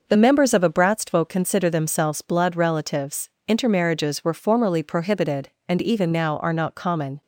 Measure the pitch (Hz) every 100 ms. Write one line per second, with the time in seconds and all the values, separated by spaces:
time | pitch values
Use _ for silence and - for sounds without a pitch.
0 | _ 208 233 294 269 202 175 180 180 214
1 | - 175 160 185 180 202 180 165 156 -
2 | 156 147 - 170 180 170 170 160 - 151
3 | 139 - - _ - 226 247 190 170 160
4 | 147 143 170 160 - 233 220 165 151 175
5 | 170 208 165 143 135 _ - 180 - 226
6 | 170 165 160 147 165 165 156 - 185 165
7 | 139 143